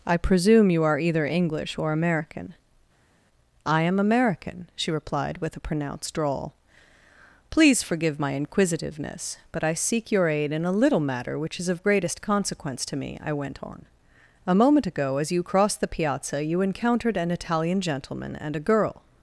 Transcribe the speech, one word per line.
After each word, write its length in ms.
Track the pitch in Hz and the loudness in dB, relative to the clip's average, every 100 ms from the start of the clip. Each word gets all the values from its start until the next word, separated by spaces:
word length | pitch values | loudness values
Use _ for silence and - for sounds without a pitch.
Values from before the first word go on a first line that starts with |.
"I 120 | - 170 | 0 0
presume 540 | - 185 185 226 202 | 2 4 8 8 8
you 120 | 165 | 4
are 160 | 156 147 | 2 2
either 280 | 170 160 147 | 0 0 0
English 500 | 170 170 156 - - | 0 0 -2 -6 -4
or 140 | 156 | -2
American?" 640 | 156 170 160 151 - 185 - _ _ _ _ _ _ _ _ _ _ 143 | 0 0 0 -4 -12 -14 -18 _ _ _ _ _ _ _ _ _ _ 0
"I 160 | 160 | 2
am 160 | 165 190 | 2 2
American," 720 | 208 233 247 160 - 180 175 - | 2 4 2 0 -8 -14 -16 -8
she 160 | - | -4
replied 480 | 156 - 151 139 165 | -4 -4 -4 -4 -4
with 160 | 160 - | -8 -6
a 120 | - | -6
pronounced 460 | 151 143 151 - | -4 -4 -8 -8
drawl. 420 | - 151 135 143 _ _ _ _ _ _ - - _ _ | -4 -2 -4 -8 _ _ _ _ _ _ -20 -20 _ _
"Please 320 | - 311 240 | 4 6 4
forgive 380 | - 170 160 147 | 0 -2 -2 -2
my 120 | 143 | -4
inquisitiveness, 1040 | 139 147 - 185 165 151 156 - - - - _ | -4 -2 0 0 0 -6 -8 -10 -10 -12 -12 _
but 140 | 165 | -4
I 80 | 160 | -2
seek 400 | 165 - 233 - | -2 0 -2 0
your 160 | 202 170 | 2 2
aid 240 | 151 147 | 2 0
in 140 | 156 175 | 0 0
a 120 | 196 | 2
little 220 | 277 208 | 4 4
matter 380 | 143 123 123 139 | 0 -2 -6 -6
which 200 | 160 - | -6 -4
is 120 | 175 | -4
of 140 | 170 | -2
greatest 380 | 202 202 170 - | 2 2 0 -6
consequence 640 | - 202 190 - 147 123 - | 0 0 0 -6 -8 -8 -6
to 100 | 139 | -6
me," 200 | 127 - | -6 -8
I 100 | - | -6
went 300 | 147 135 135 | -6 -6 -10
on. 240 | - - - _ _ _ _ _ | -14 -14 -20 _ _ _ _ _
"A 120 | - 185 | 2 6
moment 320 | 254 294 185 | 6 6 2
ago, 300 | - 135 139 | -4 -2 -2
as 120 | 151 | 0
you 140 | 175 | -2
crossed 360 | 175 190 202 - | 2 2 2 0
the 80 | 190 | -6
Piazza, 560 | - 156 131 - 143 | -2 -2 -2 -4 -4
you 180 | 156 170 | -2 0
encountered 540 | 196 185 240 240 233 190 | 0 0 0 0 0 -2
an 140 | 170 | -2
Italian 500 | 175 - 165 165 190 | -4 -2 -2 0 0
gentleman 560 | 175 135 - 131 135 135 | -2 -4 -6 -10 -8 -8
and 200 | 151 151 | -6 -4
a 100 | 151 | 0
girl. 380 | 220 180 - _ _ | 2 0 -4 _ _